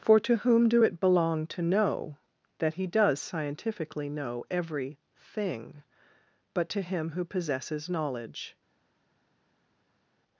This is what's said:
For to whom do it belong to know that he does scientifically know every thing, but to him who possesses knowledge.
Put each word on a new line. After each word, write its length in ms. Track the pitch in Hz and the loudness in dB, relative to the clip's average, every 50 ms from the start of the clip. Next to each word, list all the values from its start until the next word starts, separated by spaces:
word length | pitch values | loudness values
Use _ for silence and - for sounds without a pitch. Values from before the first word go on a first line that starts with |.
For 180 | - - 220 220 | 6 6 6 6
to 160 | 220 - 240 | 6 2 0
whom 300 | 202 - 247 226 233 240 | 2 4 4 4 6 6
do 160 | 226 233 233 | 4 4 4
it 200 | 226 - 160 165 | 4 4 2 2
belong 440 | - 185 185 175 165 165 165 156 156 | 4 4 4 4 4 2 0 -2 -2
to 140 | - - - | -4 -4 -2
know 540 | 170 170 180 208 214 156 120 - - - 147 _ _ _ _ _ _ _ _ _ | 0 2 2 2 2 0 0 -2 -6 -10 -12 _ _ _ _ _ _ _ _ _
that 160 | 160 156 156 | -2 -2 0
he 120 | 180 185 | -2 -6
does 320 | 175 - 220 214 170 135 - | 0 2 4 4 4 2 0
scientifically 880 | - - - 165 151 147 147 - - 226 214 - 160 - - 156 147 143 | -4 -6 -4 -4 -4 -4 -6 -4 -6 -6 -4 -4 -8 -6 -6 -6 -6 -4
know 360 | 147 151 143 123 120 120 - _ | -4 -4 -4 -4 -6 -6 -6 _
every 480 | - 180 170 165 160 143 131 135 156 _ _ _ _ | -4 -4 -4 -4 -4 -4 -6 -6 -8 _ _ _ _
thing, 680 | _ - - - 214 208 185 131 113 - 139 147 147 _ _ _ _ _ _ _ _ _ _ _ _ _ _ _ | _ -20 -10 -6 -4 -4 -4 -4 -6 -8 -12 -16 -20 _ _ _ _ _ _ _ _ _ _ _ _ _ _ _
but 160 | 180 170 - | -4 -2 -2
to 120 | - 208 | -4 -6
him 300 | 185 165 185 170 156 165 | -4 -2 -2 -2 -2 -4
who 140 | 143 180 175 | -4 -6 -6
possesses 640 | - - 185 170 160 135 131 - - 156 151 151 175 | -4 -4 -4 -2 -2 -4 -4 -2 -6 -6 -6 -4 -4
knowledge. 680 | 180 165 156 143 127 117 120 - 147 - - - - _ _ _ _ _ _ _ _ _ _ _ _ _ _ _ _ _ _ _ _ _ _ _ _ _ _ _ _ _ _ _ _ _ _ _ _ | -2 -2 -2 -2 -4 -6 -8 -10 -12 -12 -14 -14 -16 _ _ _ _ _ _ _ _ _ _ _ _ _ _ _ _ _ _ _ _ _ _ _ _ _ _ _ _ _ _ _ _ _ _ _ _